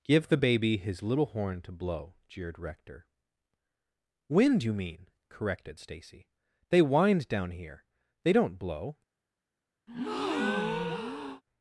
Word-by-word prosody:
"Give 155 +2 +4
the 160 - +4
baby 115 -6 +3
his 100 -1 -7
little 135 +7 +1
horn 95 -5 -5
to 95 - -15
blow," 85 -1 -8
jeered 85 -4 -11
Rector. - - -14 1.2
"'Wind,' 220 - +5
you 110 -2 -1
mean," 90 -1 -8 0.2
corrected - - -6
Stacy. - - -17 0.4
"They 175 0 +8
wind 160 - +4
down 95 -5 -3
here; 85 -2 -15 0.4
they - - +6
don't 90 - +3
blow." 115 +11 -8
105 Hz, 115 wpm, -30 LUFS, 90-150 Hz, 1.2 s, They